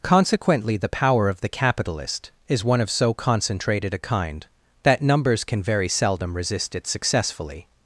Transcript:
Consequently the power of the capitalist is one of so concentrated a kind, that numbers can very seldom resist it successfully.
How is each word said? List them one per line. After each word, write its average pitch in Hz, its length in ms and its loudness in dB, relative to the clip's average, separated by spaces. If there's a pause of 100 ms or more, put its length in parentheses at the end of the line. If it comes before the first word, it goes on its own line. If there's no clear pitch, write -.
Consequently 165 760 2
the 98 120 -2
power 123 400 2
of 95 120 -4
the - 80 -4
capitalist 90 800 -4 (160)
is 120 160 0
one 123 180 2
of 107 80 -2
so 117 240 2
concentrated 104 800 -2
a 95 60 -6
kind, 80 480 -4 (360)
that 131 180 4
numbers 139 420 2
can 107 180 -2
very 101 260 0
seldom 90 480 0
resist 90 400 -4
it 90 120 -6
successfully. - 800 -4 (180)